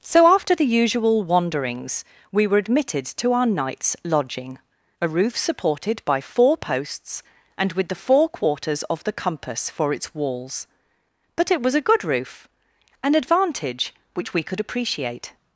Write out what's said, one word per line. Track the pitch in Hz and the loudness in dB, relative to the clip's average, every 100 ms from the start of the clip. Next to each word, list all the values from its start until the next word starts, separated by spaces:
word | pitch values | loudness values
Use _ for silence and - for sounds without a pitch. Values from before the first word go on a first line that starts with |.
So | - 330 | 4 6
after | 330 392 - | 8 6 2
the | 349 | 0
usual | 277 233 233 240 220 220 | 2 4 2 2 2 2
wanderings | 170 180 175 160 131 123 131 - - - _ | 2 2 2 -2 -2 -6 -8 -10 -10 -20 _
we | 196 208 | 0 2
were | 202 | 2
admitted | 202 254 285 143 131 - | 2 0 0 -6 -6 -4
to | 240 | 0
our | 247 | 2
night's | 247 180 131 - - - | 0 0 -2 -4 -4 -4
lodging | 170 156 131 - 127 139 _ _ _ _ | 0 0 0 -8 -10 -14 _ _ _ _
a | 170 | -2
roof | 160 220 - | 0 0 0
supported | - 294 165 147 - 226 | -4 -2 -2 -2 -4 -4
by | - 135 | -2 -2
four | - - 247 320 | -2 4 4 4
posts, | - 135 147 - - - _ _ _ | -2 -4 -4 -12 -10 -12 _ _ _
and | - 190 | -4 -2
with | 165 175 | -2 -4
the | 180 | -6
four | - 262 320 | 4 4 4
quarters | - 160 147 - 147 | 0 0 0 -4 -4
of | - 165 | -4 -4
the | - | -4
compass | - 180 160 - 113 - | -2 -4 -4 -8 -6 -8
for | - 147 | -2 -2
its | 143 - | -2 -6
walls. | 151 143 123 131 - - _ _ _ _ _ _ | -4 -4 -4 -8 -10 -12 _ _ _ _ _ _
But | - 349 | -2 0
it | 339 | 2
was | 247 | 2
a | 285 | 0
good | 339 440 | 2 2
roof | 175 127 131 - - _ _ _ _ _ | 2 -2 -2 -14 -20 _ _ _ _ _
an | 277 | 2
advantage | 302 - 349 381 - 147 - - _ _ | 2 4 2 2 -2 -6 -4 -8 _ _
which | - 233 | -8 -2
we | 175 | -4
could | 156 180 | -4 -6
appreciate. | - 247 240 - 123 123 - _ _ | -4 -4 -4 -4 -4 -6 -14 _ _